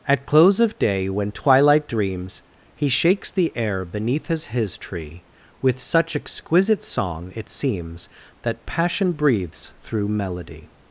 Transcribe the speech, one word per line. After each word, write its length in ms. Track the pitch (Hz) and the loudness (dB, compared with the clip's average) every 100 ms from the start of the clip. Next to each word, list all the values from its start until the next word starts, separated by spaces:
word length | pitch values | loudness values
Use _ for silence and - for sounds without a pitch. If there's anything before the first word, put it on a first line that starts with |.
| - | 0
At 180 | 139 | -2
close 340 | - 151 180 196 | 2 6 6 4
of 200 | 226 - | 0 2
day 300 | 113 98 95 | 0 2 0
when 220 | 98 104 | 0 -2
Twilight 560 | - 143 131 147 147 - | -2 4 6 6 4 2
dreams 540 | 113 98 92 92 - _ _ _ | -2 0 -2 -6 -10 _ _ _
He 160 | _ 147 | _ -2
shakes 400 | - 165 202 - | 2 2 0 -2
the 260 | - 165 | 0 0
air 300 | - 110 95 | 0 -2 -2
beneath 420 | 90 104 110 143 - | -4 -4 -2 -2 -2
his 180 | 160 | -4
his 320 | - 120 104 - | -2 -2 -2 -4
tree 480 | - 90 76 87 _ _ _ _ | -8 -8 -8 -12 _ _ _ _
With 180 | 131 127 | 0 0
such 360 | - 160 165 | 0 0 0
exquisite 680 | 143 - - - 170 196 214 | -4 -4 -8 2 2 4 0
song 480 | - - 95 82 90 | 0 -2 -2 -4 -8
it 140 | 110 - | -10 -8
seems 600 | - 139 98 82 82 - - - _ | -4 -2 -2 -4 -8 -10 -14 -20 _
That 240 | 117 113 | -6 -6
Passion 460 | - - 175 - 185 | -6 -2 -2 0 -2
breathes 640 | 151 147 107 87 - - - | 2 2 2 -2 -8 -12 -14
through 240 | - 113 101 | -6 -2 0
Melody. 640 | 107 98 90 82 - 78 _ _ | -2 -2 -6 -8 -14 -18 _ _